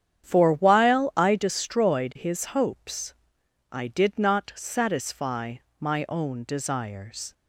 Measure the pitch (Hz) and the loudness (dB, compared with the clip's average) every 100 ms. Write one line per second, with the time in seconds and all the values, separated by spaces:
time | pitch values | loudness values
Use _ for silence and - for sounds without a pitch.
0 | _ _ - 180 170 151 190 208 233 262 | _ _ 2 4 4 6 6 6 6 4
1 | 277 - 185 208 196 - - 233 214 135 | 2 2 2 2 0 -4 -4 2 2 2
2 | 127 - 170 175 - 277 214 - - - | -2 -6 -6 -6 -4 -2 -2 -4 -14 -12
3 | - _ _ _ _ _ _ 123 123 147 | -12 _ _ _ _ _ _ -10 -6 0
4 | 202 - 202 202 - - - - 233 156 | 0 2 0 0 -4 -16 -8 -2 -2 -2
5 | - - 135 120 117 120 _ _ 151 151 | -6 -6 -6 -4 -6 -10 _ _ -4 -2
6 | 147 170 151 123 120 143 - 135 110 98 | -2 -4 -4 -6 -6 -6 -4 -4 -6 -10
7 | 107 - - _ | -14 -14 -16 _